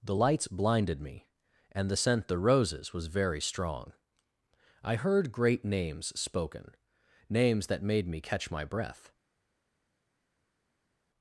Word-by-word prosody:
The 100 -4 -2
lights 125 +10 +3
blinded 100 -5 +1
me, 75 -3 -13 0.5
and 95 0 -2
the 100 - 0
scent 120 -1 +3
the 90 -1 0
roses 125 +3 +3
was 85 -2 -6
very 90 -3 -1
strong. - - -3 0.9
I 110 +2 -1
heard 195 - +2
great 120 -2 +2
names 85 -6 -3
spoken, - - -4 0.6
names 115 -4 +3
that - - -2
made 105 -2 +1
me 80 -2 -6
catch - - -4
my - - -5
breath. - - -7
100 Hz, 130 wpm, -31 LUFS, 90-120 Hz, 0.9 s, lights